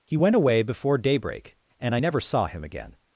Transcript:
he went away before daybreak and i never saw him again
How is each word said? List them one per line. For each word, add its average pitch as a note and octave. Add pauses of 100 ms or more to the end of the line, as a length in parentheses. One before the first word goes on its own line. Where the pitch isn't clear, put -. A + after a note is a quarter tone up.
he D#3
went G3
away B2
before C#3
daybreak G#2+ (220)
and A#2+
i A#2+
never D3
saw A2+
him D#2
again A#1 (180)